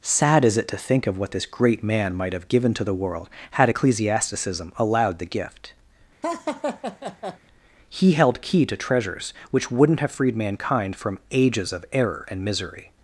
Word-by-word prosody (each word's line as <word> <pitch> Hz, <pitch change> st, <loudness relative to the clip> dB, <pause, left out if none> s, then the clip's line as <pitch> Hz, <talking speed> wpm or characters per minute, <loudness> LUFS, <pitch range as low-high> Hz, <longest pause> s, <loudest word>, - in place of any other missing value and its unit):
"Sad 150 Hz, -1 st, +5 dB
is 115 Hz, -1 st, +5 dB
it 115 Hz, -, 0 dB
to -, -, -6 dB
think 130 Hz, -1 st, 0 dB
of 100 Hz, -3 st, -2 dB
what 100 Hz, -1 st, -5 dB
this 95 Hz, -, -3 dB
great 115 Hz, -2 st, +1 dB
man 105 Hz, -3 st, 0 dB
might 90 Hz, 0 st, -4 dB
have 90 Hz, -1 st, -8 dB
given 125 Hz, 0 st, +3 dB
to 105 Hz, -, -3 dB
the 100 Hz, -1 st, -2 dB
world 95 Hz, -2 st, -5 dB, 0.2 s
had 130 Hz, -3 st, +5 dB
ecclesiasticism 105 Hz, -, 0 dB
allowed 110 Hz, -5 st, +1 dB
the -, -, -7 dB
gift. -, -, -8 dB, 2.2 s
He 190 Hz, -1 st, +4 dB
held 150 Hz, -7 st, +4 dB
key 170 Hz, -7 st, +3 dB
to 105 Hz, -, -5 dB
treasures 120 Hz, -3 st, -2 dB, 0.2 s
which 130 Hz, -1 st, 0 dB
wouldn't 150 Hz, +4 st, +5 dB
have 145 Hz, -, -1 dB
freed 125 Hz, -4 st, 0 dB
mankind 100 Hz, -2 st, -2 dB
from 100 Hz, -4 st, -6 dB
ages 120 Hz, -8 st, +2 dB
of 90 Hz, -, -8 dB
error 125 Hz, -5 st, 0 dB
and 95 Hz, 0 st, -8 dB
misery. 95 Hz, -2 st, -5 dB
110 Hz, 170 wpm, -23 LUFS, 95-125 Hz, 2.2 s, Sad